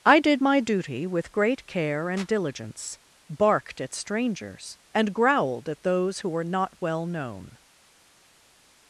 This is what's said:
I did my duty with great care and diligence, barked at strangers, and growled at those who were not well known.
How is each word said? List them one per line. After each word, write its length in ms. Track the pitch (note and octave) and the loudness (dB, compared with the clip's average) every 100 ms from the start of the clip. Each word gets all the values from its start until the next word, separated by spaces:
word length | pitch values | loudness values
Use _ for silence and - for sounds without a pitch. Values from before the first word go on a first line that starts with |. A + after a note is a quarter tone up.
I 160 | C4+ D4+ | 8 6
did 220 | D4+ C#4+ | 6 4
my 220 | C4+ C#4 | 4 4
duty 440 | A3+ G3+ D#3+ B2 F3+ | 2 -2 -2 -6 -2
with 280 | F3 - | -2 -2
great 320 | G#3+ G#3 C4 - | 0 0 0 -4
care 420 | F#3 D3+ D3 F3 | -4 -2 -2 -4
and 180 | F#3+ F#3+ | -4 -2
diligence, 720 | A3 D#3+ C3 A2+ - - - _ _ - | -2 -2 -6 -12 -12 -12 -14 _ _ -16
barked 520 | D3+ G#3 E3 - - | 2 4 4 -2 -10
at 120 | C3 | -8
strangers, 840 | - - G#3 B3 G3 G2+ - - - _ | -8 -6 -2 -2 -4 -8 -12 -16 -18 _
and 200 | G#3+ G#3+ | 0 0
growled 560 | F#3+ A#3+ C#4+ C#3+ A#2+ D3 | 2 4 4 0 -2 -6
at 140 | D3+ | -4
those 380 | F#3 F3+ F#3 F#3+ | 0 0 0 -4
who 120 | F#3+ | -4
were 140 | D#3+ | -4
not 300 | E3 F#3 F#3+ - | -2 -2 -4 -4
well 240 | E3+ D#3+ | -4 -2
known. 520 | E3+ E3+ C3 G2 F#2 - _ _ _ _ _ _ _ _ _ _ _ _ | -4 -6 -8 -10 -16 -20 _ _ _ _ _ _ _ _ _ _ _ _